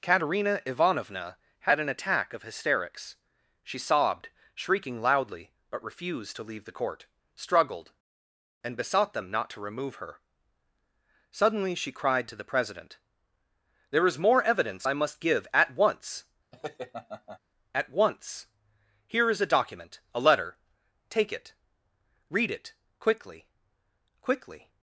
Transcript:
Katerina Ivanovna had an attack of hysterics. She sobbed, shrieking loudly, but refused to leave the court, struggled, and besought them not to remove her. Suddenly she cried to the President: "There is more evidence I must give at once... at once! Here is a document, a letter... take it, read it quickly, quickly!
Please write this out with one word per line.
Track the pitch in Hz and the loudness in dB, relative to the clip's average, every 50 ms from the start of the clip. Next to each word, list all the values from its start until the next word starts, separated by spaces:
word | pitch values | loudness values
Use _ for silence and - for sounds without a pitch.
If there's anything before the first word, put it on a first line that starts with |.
Katerina | - 175 180 190 165 147 175 208 202 202 208 180 - | 4 4 2 4 4 0 0 0 0 0 -2 -2 -4
Ivanovna | 135 127 120 160 180 180 135 101 - 101 95 87 87 - _ _ _ _ _ | -6 2 4 4 4 4 0 -4 -6 -8 -10 -10 -10 -12 _ _ _ _ _
had | - 190 151 147 | 2 2 2 2
an | 151 | 2
attack | 143 131 - - 196 185 131 - - - | -4 -6 -6 -2 -2 0 -2 -2 -4 -10
of | 113 | -14
hysterics. | - 113 110 - - 156 139 107 87 82 - - - - - _ _ _ _ _ _ _ _ _ _ | -12 -14 -14 -4 0 0 0 0 0 -6 -10 -16 -16 -16 -18 _ _ _ _ _ _ _ _ _ _
She | - - | -12 -10
sobbed, | 131 - - 156 147 135 107 90 90 - - _ _ _ _ _ | -10 0 2 4 4 4 2 2 -2 -8 -20 _ _ _ _ _
shrieking | - - - 190 202 - 135 123 113 | -12 -2 0 0 0 0 -8 -8 0
loudly, | 110 123 139 139 131 104 95 85 85 _ _ _ _ _ | 2 4 4 4 2 -2 -10 -14 -14 _ _ _ _ _
but | - 110 - | -10 -8 -8
refused | 110 - - 175 180 170 127 104 - - | -10 -12 -10 -8 -8 -6 -8 -8 -10 -12
to | - 110 | -12 -10
leave | 110 110 107 98 | -10 -12 -12 -12
the | - - - | -14 -6 -4
court, | 127 104 80 _ - _ _ _ _ _ _ | -4 -4 -4 _ -16 _ _ _ _ _ _
struggled, | - - - 180 170 160 123 101 85 80 - _ _ _ _ _ _ _ _ _ _ _ _ _ _ | -18 -4 2 4 4 4 2 -4 -12 -12 -16 _ _ _ _ _ _ _ _ _ _ _ _ _ _
and | - 120 123 | -10 -8 -4
besought | 110 117 - - 190 208 - | -4 -4 0 2 2 2 2
them | - 117 98 90 | -2 -8 -6 -2
not | 104 110 117 - | -2 -2 -2 -2
to | - 110 | -8 -8
remove | 101 104 107 120 139 135 113 | -8 -8 -6 -6 -6 -6 -8
her. | - 92 80 - _ _ _ _ _ _ _ _ _ _ _ _ _ _ _ _ _ _ _ _ _ _ _ | -10 -14 -14 -14 _ _ _ _ _ _ _ _ _ _ _ _ _ _ _ _ _ _ _ _ _ _ _
Suddenly | - - 202 220 214 214 190 185 175 | 0 4 4 4 4 2 -2 -2 -2
she | 170 - 156 | -4 -6 -8
cried | - - - 135 131 127 120 - | -8 0 0 2 2 2 0 -4
to | 120 | -10
the | 104 101 | -14 -10
President: | - - 131 120 95 98 87 82 - - _ _ _ _ _ _ _ _ _ _ _ _ _ _ _ _ _ _ _ | 0 0 0 0 0 -6 -14 -14 -16 -20 _ _ _ _ _ _ _ _ _ _ _ _ _ _ _ _ _ _ _
"There | - 156 175 | 2 4 4
is | 185 147 131 | 4 2 4
more | 175 208 254 254 - | 4 4 6 6 4
evidence | - 233 196 143 110 95 92 - | 2 2 2 0 -2 -4 -2 -2
I | 131 | -2
must | 139 147 151 147 - _ | 0 0 -2 -4 -4 _
give | - 160 151 110 95 - - | 0 0 0 0 0 2 2
at | 139 160 - 123 | 2 2 2 2
once... | 139 202 185 107 - - - - - - _ _ _ _ _ - - - 147 - - 123 - - 113 - _ 107 - _ - 98 - _ _ _ _ _ _ | 2 2 2 2 -2 -12 -14 -14 -14 -14 _ _ _ _ _ -18 -12 -12 -12 -10 -10 -12 -10 -10 -14 -12 _ -16 -16 _ -20 -20 -20 _ _ _ _ _ _
at | - 131 147 | -4 -4 -4
once! | - 123 170 214 190 - _ - - - - - _ _ _ _ _ _ _ _ _ _ _ _ | -2 2 2 2 2 2 _ -14 -14 -14 -14 -16 _ _ _ _ _ _ _ _ _ _ _ _
Here | _ - 233 233 226 | _ 0 2 2 2
is | 214 175 | 2 0
a | 202 156 | 2 4
document, | 160 135 120 - 101 87 85 85 - - _ _ | 4 2 2 0 -8 -16 -16 -18 -20 -20 _ _
a | _ 120 | _ 0
letter... | 131 151 147 101 85 87 - _ _ _ _ _ _ _ _ _ _ | 4 4 4 4 2 -8 -12 _ _ _ _ _ _ _ _ _ _
take | _ - 226 214 - | _ -2 -2 -2 -2
it, | - 82 _ - _ _ _ _ _ _ _ _ _ _ _ _ _ _ _ _ | -4 -12 _ -18 _ _ _ _ _ _ _ _ _ _ _ _ _ _ _ _
read | 151 208 233 190 | -4 -2 -2 -2
it | 104 - - - _ _ _ _ _ | -4 -8 -10 -20 _ _ _ _ _
quickly, | _ - 220 220 220 - 98 80 82 _ _ _ _ _ _ _ _ _ _ _ _ _ _ _ _ | _ 0 0 0 0 -4 -20 -20 -20 _ _ _ _ _ _ _ _ _ _ _ _ _ _ _ _
quickly! | - - 262 269 - - 80 76 - _ _ _ | -2 -2 -2 -2 -4 -18 -18 -18 -20 _ _ _